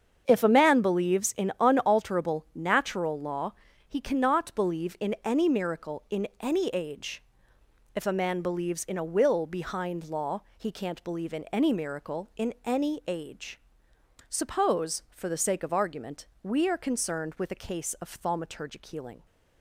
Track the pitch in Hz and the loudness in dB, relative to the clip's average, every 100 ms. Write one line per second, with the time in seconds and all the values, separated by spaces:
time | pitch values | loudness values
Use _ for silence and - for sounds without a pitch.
0 | _ _ - 226 220 247 311 269 196 180 | _ _ 4 6 8 8 8 6 4 2
1 | 180 190 208 - 196 - 240 269 - 214 | 2 2 0 -2 -4 4 4 4 4 2
2 | - 185 165 156 - - 170 233 269 190 | 2 -2 0 -4 -6 -8 2 2 2 -2
3 | 165 151 147 139 175 - - _ _ 285 | -2 -2 -4 -4 -4 -8 -20 _ _ -8
4 | - 269 254 311 - - 185 165 175 - | -2 2 4 2 0 0 0 0 -4 -2
5 | 202 214 220 269 349 240 175 160 - 151 | -4 -2 0 4 4 4 0 -4 -6 -10
6 | _ 202 196 _ 240 339 339 185 151 143 | _ -4 -4 _ -2 0 0 -2 -4 -8
7 | - - _ _ _ _ _ _ _ 202 | -10 -12 _ _ _ _ _ _ _ -4
8 | 202 190 180 180 175 175 175 170 - 180 | -2 0 0 0 -2 -2 -2 -4 -4 -4
9 | 160 180 277 175 160 180 160 185 180 175 | 0 4 4 4 -2 -6 -6 -6 -4 -6
10 | 156 156 147 196 _ _ 220 - 185 170 | -4 -4 -2 -4 _ _ -8 -6 -8 -6
11 | - 170 165 160 - 208 311 202 147 143 | -6 -6 -6 -8 -4 0 2 2 -2 -6
12 | - 156 202 - 226 - - 262 294 302 | -6 -8 -8 -4 -4 -4 -2 0 0 -2
13 | - 175 147 - - - _ _ _ _ | -4 -6 -8 -14 -16 -18 _ _ _ _
14 | _ - _ - 294 - 392 175 160 - | _ -20 _ -6 -4 2 2 2 0 -6
15 | _ - 180 165 - 185 151 175 202 147 | _ -8 -6 -2 0 0 0 0 0 -4
16 | 117 147 - _ 190 262 359 349 277 240 | -12 -14 -16 _ -2 0 0 0 -2 -2
17 | - 165 156 - 185 185 - 175 - - | -2 -4 -6 -6 -6 -6 -8 -6 -6 -8
18 | 170 - 175 170 160 - 151 - - 156 | -12 -6 -4 -2 -4 -10 -12 -12 -12 -12
19 | 127 104 _ _ _ _ | -12 -16 _ _ _ _